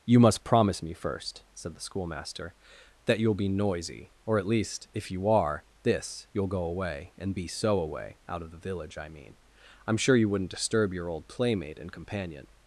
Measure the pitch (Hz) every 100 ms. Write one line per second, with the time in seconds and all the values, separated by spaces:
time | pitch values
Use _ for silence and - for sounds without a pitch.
0 | - 120 117 - - 120 104 90 82 82
1 | - 60 - - _ - 87 78 - 98
2 | 87 76 71 - 82 _ - - - _
3 | - 110 113 101 98 98 101 87 82 58
4 | - _ - 110 92 113 95 - - 110
5 | - 92 98 110 78 76 _ _ 120 95
6 | - - - 104 98 95 85 87 92 73
7 | 90 - 95 95 85 - 110 101 78 67
8 | 52 - - 87 82 85 95 90 76 -
9 | 78 78 57 - _ _ - - - 113
10 | - 127 107 98 90 - - 113 104 90
11 | 87 80 - - 123 104 73 78 87 90
12 | - 104 90 73 - -